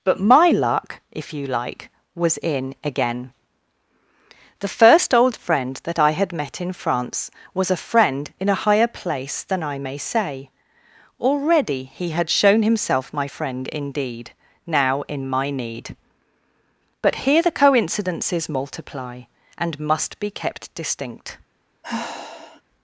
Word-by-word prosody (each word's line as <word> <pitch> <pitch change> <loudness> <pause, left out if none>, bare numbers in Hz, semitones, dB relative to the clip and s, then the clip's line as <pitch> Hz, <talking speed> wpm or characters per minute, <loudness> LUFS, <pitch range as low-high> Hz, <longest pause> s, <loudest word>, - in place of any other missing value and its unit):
But 185 - +2
my 255 - +8
luck - - 0
(if - - -9
you 140 -2 -5
like) 125 -2 -5 0.3
was 170 -1 +1
in 135 -4 -3
again. 125 -3 -3 1.3
The 200 -1 -5
first 240 +6 +8
old 245 0 +5
friend 135 -5 -2
that 170 -1 -4
I 150 0 +6
had 185 +3 -1
met 150 +2 -6
in 180 +1 -3
France 125 -8 -3 0.2
was 190 0 0
a 185 - -1
friend 150 -12 +2
in 195 - -2
a 200 - +2
higher 215 +2 +4
place 140 - -5
than 185 -4 -3
I 145 -2 -4
may 135 +1 -6
say. 140 - -3 0.7
Already 280 - +2
he 170 +6 -7
had 165 0 -2
shown 205 +2 +6
himself 210 - +1
my 145 -2 -2
friend 130 -1 -6
indeed; 135 -5 -6 0.3
now, 140 -4 +2
in 135 -2 -6
my 135 +2 0
need 120 -4 -7 1.0
But - - 0
here 295 +5 +5
the 345 -1 +2
coincidences 185 - +2
multiply, 130 -2 -7 0.4
and 165 -3 -4
must 155 +1 -1
be 205 - -3
kept - - -7
distinct. - - -6
155 Hz, 135 wpm, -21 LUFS, 135-200 Hz, 1.3 s, my